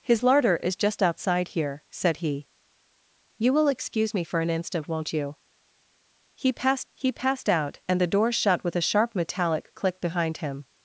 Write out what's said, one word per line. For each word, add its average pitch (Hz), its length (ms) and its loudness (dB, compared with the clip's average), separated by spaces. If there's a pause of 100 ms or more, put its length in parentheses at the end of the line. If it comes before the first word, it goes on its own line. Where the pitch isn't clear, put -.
"His 233 220 2
larder 247 340 4
is - 180 -2
just - 280 0
outside 180 460 0
here," 147 400 -4
said - 280 0
he. 147 300 -4 (880)
"You 240 160 2
will 302 140 4
excuse 220 460 -2
me 185 100 0
for 165 180 -2
an 165 80 0
instant 165 380 -4
won't 160 260 -4
you?" 147 240 -4 (960)
He 254 160 0
passed 262 440 -2
he 254 160 0
passed 262 380 -2
out, 160 400 0
and 180 120 2
the 180 60 4
door 208 240 2
shut 202 320 0
with 175 140 -2
a 175 40 2
sharp 214 340 0
metallic 170 600 -2
click - 260 -2
behind 165 380 -2
him. 139 280 -6 (180)